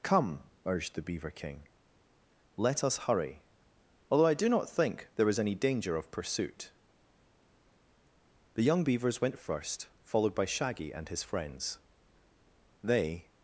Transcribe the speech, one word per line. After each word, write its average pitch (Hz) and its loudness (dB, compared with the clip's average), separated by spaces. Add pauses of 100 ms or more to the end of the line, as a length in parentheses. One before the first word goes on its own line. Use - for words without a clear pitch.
"Come," 110 2 (160)
urged 90 -2
the 82 -6
beaver 80 -6
King, 73 -12 (880)
"let 123 2
us - -2
hurry, 78 0 (640)
although 151 6
I 160 4
do 190 2
not 233 2
think - -2
there 107 6
is 104 2
any 104 2
danger 101 0
of 80 -4
pursuit." - -6 (1800)
The 110 2
young 165 4
beavers 123 0
went 127 -2
first, - -6 (120)
followed 107 2
by 98 0
Shaggy 101 -6
and 80 -10
his 87 -6
friends. 76 -6 (1000)
They 90 0 (140)